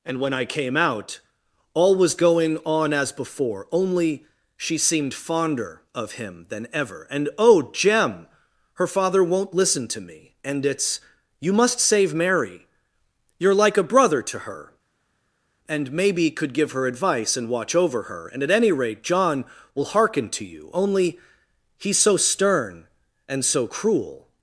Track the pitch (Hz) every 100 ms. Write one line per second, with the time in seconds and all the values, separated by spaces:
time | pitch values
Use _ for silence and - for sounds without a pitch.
0 | - 127 135 131 123 151 131 143 165 110
1 | - - _ _ _ _ _ 156 185 190
2 | 175 - 170 170 160 156 160 156 156 147
3 | 139 - 120 - 127 98 - 165 190 180
4 | 165 139 _ _ _ _ - 160 - 160
5 | 139 - - 165 160 139 92 80 _ 127
6 | 107 - 107 87 85 107 117 156 123 87
7 | - 143 147 - 226 196 127 - 190 220
8 | 156 87 85 _ _ _ _ - 175 196
9 | 185 190 175 185 196 170 180 143 113 110
10 | 87 78 - _ 135 143 139 127 - -
11 | _ _ _ _ 160 202 240 - - 208
12 | 190 156 175 180 104 90 _ _ _ _
13 | _ _ _ _ 185 196 208 208 170 247
14 | 233 139 - 110 - 80 - _ _ _
15 | _ _ _ _ _ _ - 151 135 156
16 | 202 175 160 - 147 127 143 131 131 120
17 | 185 131 107 135 117 120 110 170 180 123
18 | - 87 82 127 143 208 226 143 120 107
19 | - 175 180 139 - - - 135 139 202
20 | 214 156 104 - 95 80 78 175 202 196
21 | 180 - _ _ _ _ _ _ 202 196
22 | 214 180 - - 196 180 107 85 - _
23 | _ _ - 135 127 147 117 - 214 180
24 | 85 67 _ _